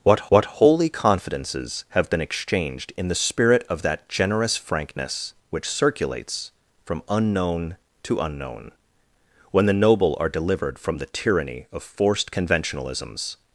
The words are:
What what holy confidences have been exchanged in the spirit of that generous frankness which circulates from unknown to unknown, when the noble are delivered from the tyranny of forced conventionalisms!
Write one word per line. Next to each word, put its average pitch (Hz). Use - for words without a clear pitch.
What -
what -
holy 160
confidences 69
have 90
been 85
exchanged 76
in 95
the 90
spirit 120
of 82
that 78
generous 107
frankness -
which -
circulates -
from 80
unknown 92
to -
unknown, 69
when 98
the 101
noble 101
are 80
delivered 80
from -
the 67
tyranny 73
of -
forced -
conventionalisms! 69